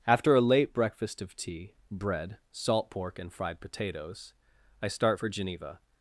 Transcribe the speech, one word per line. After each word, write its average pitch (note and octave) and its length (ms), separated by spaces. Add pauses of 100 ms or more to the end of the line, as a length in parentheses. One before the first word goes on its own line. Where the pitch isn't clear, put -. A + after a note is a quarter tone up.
After B2+ 260
a B2+ 80
late C3 320
breakfast - 480
of G2 140
tea, F2 380 (180)
bread, F#2+ 460 (160)
salt - 360
pork F#2 300
and F2 140
fried E2+ 260
potatoes, E2+ 760 (480)
I G#2+ 60
start G#2+ 320
for A2+ 100
Geneva. F2+ 520 (220)